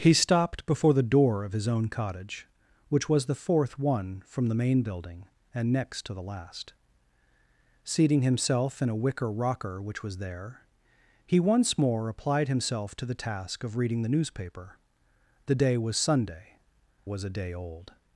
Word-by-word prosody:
He 165 Hz, -1 st, +9 dB
stopped 170 Hz, +2 st, +4 dB
before 155 Hz, -1 st, +4 dB
the 135 Hz, -, +5 dB
door 120 Hz, -4 st, +4 dB
of 105 Hz, -, -9 dB
his 110 Hz, 0 st, -2 dB
own 115 Hz, -2 st, +1 dB
cottage, 105 Hz, -3 st, -7 dB, 0.4 s
which 145 Hz, -, +1 dB
was 145 Hz, -4 st, +3 dB
the 145 Hz, -, 0 dB
fourth 150 Hz, -3 st, 0 dB
one 100 Hz, -10 st, -2 dB
from 125 Hz, -3 st, -2 dB
the 110 Hz, -, 0 dB
main 125 Hz, +2 st, +3 dB
building 90 Hz, -4 st, -9 dB, 0.3 s
and 120 Hz, -1 st, -1 dB
next 130 Hz, -1 st, -2 dB
to 105 Hz, -, -9 dB
the 95 Hz, -, -10 dB
last. 95 Hz, -3 st, -11 dB, 1.1 s
Seating 150 Hz, -4 st, +3 dB
himself 130 Hz, +1 st, +1 dB
in 130 Hz, -, +2 dB
a 110 Hz, -, -3 dB
wicker 125 Hz, 0 st, -1 dB
rocker 110 Hz, -4 st, -3 dB
which 105 Hz, +2 st, -8 dB
was 100 Hz, -4 st, -8 dB
there, 95 Hz, +6 st, -11 dB, 0.6 s
he 180 Hz, -, +4 dB
once 225 Hz, +6 st, +4 dB
more 115 Hz, -7 st, +1 dB
applied 145 Hz, +9 st, -1 dB
himself 115 Hz, -6 st, -2 dB
to -, -, -7 dB
the 125 Hz, -, -4 dB
task 110 Hz, -6 st, -7 dB
of 120 Hz, -1 st, -7 dB
reading 115 Hz, -1 st, 0 dB
the 115 Hz, -, -3 dB
newspaper. 95 Hz, -, -4 dB, 0.7 s
The 140 Hz, -, +2 dB
day 130 Hz, -2 st, +3 dB
was 115 Hz, -2 st, -2 dB
Sunday; 115 Hz, -, 0 dB, 0.5 s
was 100 Hz, 0 st, -7 dB
a 100 Hz, -, -6 dB
day 95 Hz, -2 st, -6 dB
old. 85 Hz, 0 st, -12 dB
115 Hz, 170 wpm, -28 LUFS, 100-135 Hz, 1.1 s, He